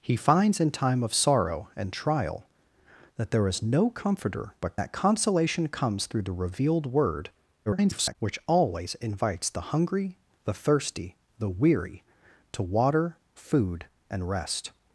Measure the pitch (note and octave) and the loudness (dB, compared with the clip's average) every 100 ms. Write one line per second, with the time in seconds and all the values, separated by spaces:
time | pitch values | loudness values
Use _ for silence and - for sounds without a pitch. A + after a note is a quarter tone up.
0 | - A#2+ - E3 G#3 G3 D#3 - C3 B2+ | 0 2 4 6 4 2 0 2 0 2
1 | A2+ - - C3+ E2+ D#2+ - - F#2+ - | 0 2 4 4 2 -2 -8 -8 -8 -4
2 | D3+ D3+ D#2+ - _ _ _ _ _ - | -2 0 -2 -6 _ _ _ _ _ -20
3 | - - A2+ A2+ G2 F#2+ A2+ C#3 A#3 - | -16 -8 -2 2 2 0 0 2 2 0
4 | G3+ G3 G#2 - - _ - - - - | -2 -2 -2 -4 -10 _ -6 -4 -6 0
5 | F#3+ A3+ - F3+ E3 - D#3 - B2+ G2 | 2 2 2 2 2 0 -4 0 0 0
6 | - A2+ F#2+ F2+ F2+ F#2 C#3 E3 C#3 C3+ | -2 -4 -4 -4 -4 0 0 0 0 0
7 | A#2+ D2+ - _ _ _ A2 F#3+ G2 - | 0 -2 -8 _ _ _ -2 2 2 2
8 | - - G#2+ - - F3 C3 F2 F2+ - | -6 -2 -4 -4 0 2 2 -2 -8 -6
9 | A#2 G2 A2+ E2+ - - - D3+ E3+ G3 | -6 -2 -2 -2 -6 -6 -2 -2 0 -2
10 | G3 - _ _ - G2+ - D3 - - | -4 -10 _ _ -6 -2 0 0 0 -10
11 | F#2 _ _ - G#2+ F#2 D#3 C3 F2+ F#2 | -12 _ _ -6 -4 2 2 2 -2 -12
12 | _ _ _ _ _ - F2+ G2+ C3 D#3 | _ _ _ _ _ -6 0 2 4 2
13 | E3+ - _ - - D3 F#2+ F2 - _ | 0 -6 _ -20 0 2 2 -4 -12 _
14 | _ G2 F2+ F#2+ D2+ - - _ _ | _ -6 -2 -4 -4 -8 -10 _ _